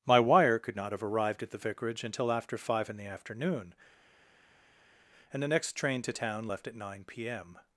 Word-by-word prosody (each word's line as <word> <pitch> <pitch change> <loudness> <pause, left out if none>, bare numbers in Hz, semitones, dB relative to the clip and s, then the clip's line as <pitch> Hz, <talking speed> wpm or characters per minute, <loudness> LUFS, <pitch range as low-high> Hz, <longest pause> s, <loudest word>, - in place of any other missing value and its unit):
My 125 0 +10
wire 115 -1 +8
could - - -8
not 100 0 -5
have 100 - -6
arrived 105 0 0
at - - -10
the - - -9
Vicarage 115 +2 -4
until 120 +1 -1
after 115 0 -2
five 110 -3 -1
in 110 - -9
the 100 - -12
afternoon, 110 - -5 1.6
and 135 - -4
the 145 - 0
next 160 +2 +2
train 135 -4 0
to - - -3
town 110 -1 -4
left 100 -3 -6
at - - -9
nine 100 -3 -11
P 120 +2 -8
M. 90 -7 -9
115 Hz, 200 wpm, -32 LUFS, 105-120 Hz, 1.6 s, My